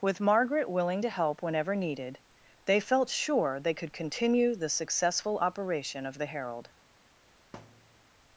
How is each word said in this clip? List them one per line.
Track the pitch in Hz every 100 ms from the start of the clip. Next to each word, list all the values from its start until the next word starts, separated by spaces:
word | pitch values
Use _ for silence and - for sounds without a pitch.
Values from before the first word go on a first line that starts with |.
With | 196 185
Margaret | 202 214 247 294 180
willing | 180 175 190
to | 226
help | 190 156 151
whenever | 170 160 156 202
needed, | 175 131 127 131 _ _ - -
they | - 202
felt | - 262 247
sure | - - 277 151 135
they | 160
could | 160 160
continue | - 160 - 233 240 240 220
the | 156
successful | - 160 - 175 - 214 208
operation | 180 196 185 160 135 139 135
of | 139
the | 143
Herald. | 147 123 120 120 _ _ _ _ _ _ _ _ - - - _ _ _ _ _